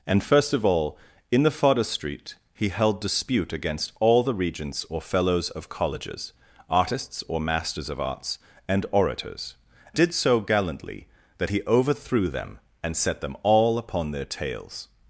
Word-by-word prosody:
And 100 +1 +3
first 145 0 +5
of 140 - +1
all, 80 -4 +2 0.3
in 125 +3 +5
the 155 - +5
Fodder 135 -5 +4
Street 75 -9 -6 0.2
he 105 - -1
held 105 +2 +1
dispute 100 -2 0
against 75 0 -3
all 115 +2 +6
the 135 +1 0
regents 85 - -4
or - - -5
fellows 90 -2 +1
of - - -11
colleges, - - -5 0.4
artists - - 0
or 80 -1 -3
masters 80 0 -2
of - - -7
arts, 65 0 -4 0.3
and 95 0 +1
orators, - - -1 0.4
did 170 +2 +4
so 120 -7 +4
gallantly 100 -4 -2 0.3
that - - -2
he 100 0 -1
overthrew 125 -5 +2
them 75 - -8 0.3
and 80 -1 -3
set 80 - +1
them 70 - -7
all 110 +3 +5
upon 85 -9 -4
their 70 -2 -5
tails. - - -7
100 Hz, 160 wpm, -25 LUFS, 80-120 Hz, 0.4 s, all